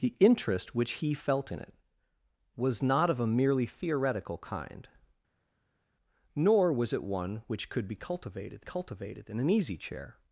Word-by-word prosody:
The 250 - 0
interest 195 - +5
which 120 0 0
he 150 +2 -1
felt 140 -1 -1
in - - -6
it - - -16 0.8
was 125 -1 0
not 135 +6 +4
of 125 - -3
a 120 - +1
merely 130 +2 +3
theoretical 140 -6 -2
kind, - - -10 1.5
nor 185 +2 +5
was 120 -5 0
it - - -1
one 100 +3 -5
which 110 - -5
could 125 -6 -3
be 110 - -7
cultivated 180 - -9
cultivated 115 - -9
in 110 - -5
an 135 +5 +1
easy 190 - +2
chair. - - -11
130 Hz, 155 wpm, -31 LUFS, 115-170 Hz, 1.5 s, interest